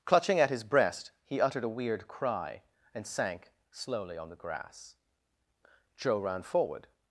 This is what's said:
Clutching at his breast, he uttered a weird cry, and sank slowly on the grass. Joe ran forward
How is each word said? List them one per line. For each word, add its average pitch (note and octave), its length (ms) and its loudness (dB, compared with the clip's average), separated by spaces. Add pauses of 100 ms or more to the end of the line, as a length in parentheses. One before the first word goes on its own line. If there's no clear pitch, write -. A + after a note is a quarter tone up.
Clutching F3+ 360 4
at C#3 100 6
his B2 140 -2
breast, A2 480 2 (120)
he - 180 -2
uttered C3+ 220 2
a A#2 60 0
weird A2+ 380 -2
cry, F#2+ 560 -4 (280)
and A2 140 -10
sank F#2+ 460 -4 (180)
slowly G2 480 -6
on E2 120 -8
the E2+ 120 -16
grass. - 540 -10 (1000)
Joe A#2 220 2
ran F#2+ 240 -2
forward F2+ 460 -2 (220)